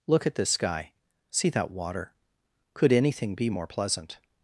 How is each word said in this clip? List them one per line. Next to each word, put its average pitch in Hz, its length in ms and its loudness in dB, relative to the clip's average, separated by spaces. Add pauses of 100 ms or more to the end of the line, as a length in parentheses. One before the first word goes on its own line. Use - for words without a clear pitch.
Look 151 180 4
at 147 100 -2
this 95 140 0
sky. 82 440 -2 (360)
See - 200 0
that 104 220 0
water. 90 420 -6 (600)
Could - 180 4
anything 123 440 2
be 117 140 0
more 90 180 -4
pleasant?" 92 520 -6 (260)